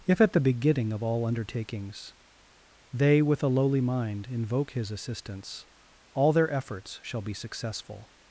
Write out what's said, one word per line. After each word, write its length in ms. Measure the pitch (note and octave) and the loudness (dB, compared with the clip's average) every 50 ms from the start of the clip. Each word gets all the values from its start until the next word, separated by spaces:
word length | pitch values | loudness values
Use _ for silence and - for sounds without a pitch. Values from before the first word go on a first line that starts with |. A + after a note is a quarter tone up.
| _ | _
If 120 | - F3+ - | 2 6 6
at 140 | A3+ G#3 - | 6 6 6
the 80 | E3+ | 4
beginning 500 | C3 C3 B2+ A#2 A#2+ D3+ D3+ B2+ A2+ A2 | 4 4 2 4 4 2 4 4 2 0
of 120 | A2 G#2 A2+ | -2 -2 -2
all 240 | A2+ A#2 A#2 A#2 | 0 0 0 0
undertakings 880 | A2+ A#2 A#2 A2 - - A#2+ A2 - - G#2 G2+ G2 G#2 - - - - _ _ _ _ _ _ _ _ _ _ _ _ _ _ _ | 0 0 -2 -4 -4 -6 -6 -6 -6 -8 -8 -8 -10 -12 -14 -16 -18 -20 _ _ _ _ _ _ _ _ _ _ _ _ _ _ _
they 300 | - A#2+ C#3+ C#3+ D3 D3 | -2 2 4 6 6 6
with 220 | D3+ D3 D3 - - | 6 4 2 2 2
a 40 | |
lowly 340 | C3+ B2+ C3 C3+ C3+ C#3 C3+ | 2 2 4 2 2 2 2
mind 460 | B2+ B2 B2+ B2+ A#2 G#2+ G#2 G2+ G2+ A#2+ | 2 0 0 -2 -2 -2 -4 -6 -8 -6
invoke 420 | B2+ A#2+ A2+ G#2 A#2+ C3 C#3+ - | -4 -4 -4 -2 -2 -2 -2 -2
His 200 | - B2+ A2 G2 | -4 -6 -4 -4
assistance, 760 | G#2+ G2 - - A#2 - - - G2 G2 - - - - - _ _ _ _ _ _ _ _ _ _ | -8 -8 -8 -8 -8 -8 -8 -10 -12 -10 -12 -12 -14 -16 -16 _ _ _ _ _ _ _ _ _ _
all 180 | C3+ C#3 D#3 | 2 2 4
their 180 | D3+ E3 D#3+ D#3+ | 4 4 2 2
efforts 520 | D3+ C3+ - - G#2 F#2 - - - - | 0 -6 -4 -6 -12 -12 -10 -14 -16 -14
shall 220 | - - - A#2 G2 | -12 -8 -8 -6 -6
be 100 | G#2+ G2+ | -6 -8
successful.' 800 | - - A2+ - - - A2+ G#2+ - - - G#2+ G2 G#2+ - _ _ _ _ | -8 -10 -12 -10 -8 -8 -8 -8 -10 -12 -12 -16 -16 -16 -20 _ _ _ _